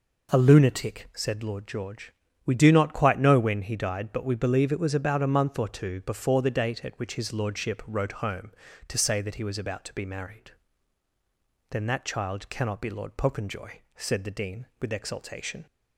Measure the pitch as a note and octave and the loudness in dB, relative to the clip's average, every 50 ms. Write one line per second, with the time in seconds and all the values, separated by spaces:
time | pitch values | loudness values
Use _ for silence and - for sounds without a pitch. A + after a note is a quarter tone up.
0 | _ _ _ _ _ - - C3 B2+ B2+ C#3+ D3+ C#3 B2 - - - A2 - - | _ _ _ _ _ 2 2 6 10 10 10 10 10 8 2 -2 -8 -8 -10 -10
1 | - - _ - - - A2 G#2+ A2+ G#2+ G2+ G2+ G2+ - - A2 F#2+ G2 G#2 - | -20 -18 _ -8 -6 -6 -6 -4 -6 -6 -6 -8 -10 -8 -8 -8 -8 -8 -12 -16
2 | - - _ _ _ _ _ _ _ - C3 A2+ D3+ D3+ D#3+ D#3+ D3+ D3 - - | -18 -20 _ _ _ _ _ _ _ -2 4 8 8 10 10 8 6 4 0 4
3 | D3+ C3+ A#2+ A#2+ C3 C#3 C#3+ B2+ A2 A2 G#2 G#2 F#2+ G#2+ A2+ G2+ G#2+ F#2 F#2 G2 | 4 4 4 6 6 6 6 8 6 2 -2 -2 -4 -6 -6 -4 -4 -4 -4 -6
4 | G#2 G#2 - A#2+ B2 C3 B2+ A2+ - B2 B2 C3 C#3 C3+ D3+ - E3+ D3+ C#3 D3 | -8 -6 -6 -6 -2 -2 -2 0 0 2 2 2 2 2 0 -2 -2 -2 -2 -2
5 | C#3 D3+ C#3+ C#3+ C#3+ C#3 C#3 C#3+ C#3 C#3 - - A2+ G2+ - - A2 F#2+ F#2 F#2+ | -2 -2 -2 0 0 2 2 2 2 0 -2 -4 -6 -6 -6 -8 -8 -8 -8 -8
6 | - - A2 - - C3+ C3 C3 B2+ C3+ A#2 C3 A#2 A#2 A#2 - - C3 - - | -8 -8 -8 -4 0 2 2 2 2 0 0 0 -2 -2 -4 -8 -10 -14 -8 -10
7 | B2 - - - A2+ - A2 G#2+ G#2+ G#2 G2+ - - A#2 G2+ - - - G#2+ G#2 | -10 -8 -6 -8 -8 -6 -4 -4 -4 -4 -4 -4 -4 -6 -6 -6 -8 -6 -4 -4
8 | G2 G2 - - - G#2+ F#2+ F#2 - G#2+ _ _ - - - - - - - A#2+ | -4 -4 -6 -6 -4 -4 -4 -6 -10 -16 _ _ -20 -20 -20 -20 -18 -8 -4 -2
9 | - - A2 G#2 G2+ G#2+ G2 - A2 G#2 G2+ G#2+ G2 G2 F#2 - _ - - G#2+ | 0 0 0 -2 -4 -6 -8 -8 -8 -6 -6 -8 -8 -8 -10 -10 _ -12 -10 -8
10 | G2+ F#2+ F#2+ F#2+ F#2+ F#2 G#2+ A2+ _ - _ _ _ _ _ _ _ _ _ _ | -8 -8 -8 -10 -10 -12 -14 -20 _ -20 _ _ _ _ _ _ _ _ _ _
11 | _ _ _ _ _ _ _ _ _ _ _ _ _ _ - A2+ G#2+ A2+ B2+ C3 | _ _ _ _ _ _ _ _ _ _ _ _ _ _ -6 -4 -2 -2 -4 -4
12 | _ - - A#2 G2+ F#2 G2 G2+ - - - - C3+ A2 G2+ - - A2+ G2+ G#2 | _ -6 -6 -4 -4 -4 -6 -8 -10 -12 -6 -4 -4 -4 -4 -6 -8 -8 -8 -8
13 | G2+ G#2+ _ - - C#3 - - G#2+ F#2+ - - - - - - _ _ _ - | -10 -10 _ -2 -2 -2 -2 -2 -8 -6 -8 -12 -14 -16 -18 -20 _ _ _ -14
14 | - - B2 G2 G2 G#2 G2 - G#2 F#2 F#2 A#2 B2+ _ _ _ - A2 G#2+ G#2 | -4 -4 -4 -4 -4 -8 -8 -8 -8 -8 -8 -12 -16 _ _ _ -6 -6 -6 -8
15 | - - - - - - - - - - - - D#3+ _ _ _ _ _ _ | -6 -10 -10 -10 -10 -14 -14 -10 -10 -10 -12 -12 -18 _ _ _ _ _ _